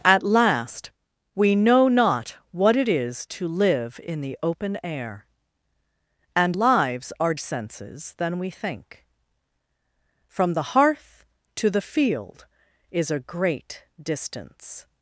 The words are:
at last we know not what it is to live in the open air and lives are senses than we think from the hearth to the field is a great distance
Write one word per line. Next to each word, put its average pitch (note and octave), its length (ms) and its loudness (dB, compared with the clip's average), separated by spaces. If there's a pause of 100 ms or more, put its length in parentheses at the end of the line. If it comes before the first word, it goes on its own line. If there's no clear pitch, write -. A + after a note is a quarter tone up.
at F#3+ 200 4
last G3+ 640 2 (460)
we G3+ 200 4
know B3 320 6
not A3 500 2 (140)
what G3+ 240 4
it B3+ 140 0
is B2 380 -2
to - 200 -8
live D#3+ 560 0
in D#3+ 180 -6
the C3+ 200 -8
open G3 420 -4
air A#2+ 440 -8 (1080)
and F3+ 220 2
lives F3+ 720 0
are E3 160 0
senses A#2+ 800 -10
than F3 200 -4
we F#3 120 -6
think - 560 -12 (1200)
from F3 260 0
the D#3 200 -4
hearth C#4+ 500 2 (320)
to G#3+ 140 0
the F3+ 120 0
field C#3+ 640 -2 (460)
is E3+ 180 -2
a D3 100 -2
great F3 640 -6 (180)
distance - 840 -10 (140)